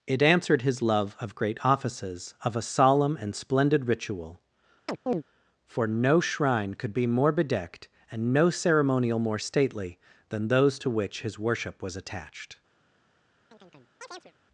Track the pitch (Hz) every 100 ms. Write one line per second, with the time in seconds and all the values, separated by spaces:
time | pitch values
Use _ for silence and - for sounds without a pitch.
0 | - 131 147 175 - 143 131 123 117 107
1 | 101 - 107 - 107 117 131 135 123 -
2 | 98 90 - _ 127 110 - - 131 139
3 | 143 156 104 101 - 131 143 147 120 113
4 | - 95 82 90 _ _ _ _ - 220
5 | 262 190 - _ _ _ _ - 113 110
6 | 127 165 - - 139 117 98 98 113 113
7 | 120 120 147 156 147 113 87 - - _
8 | _ 113 117 135 175 - 185 156 139 131
9 | 120 113 113 107 - 151 135 107 92 85
10 | _ _ _ 107 110 127 143 135 135 110
11 | 98 - 113 101 110 113 - - 95 90
12 | - 98 76 - - - _ _ _ _
13 | _ _ _ _ _ 220 180 147 120 _
14 | 494 349 185 _ _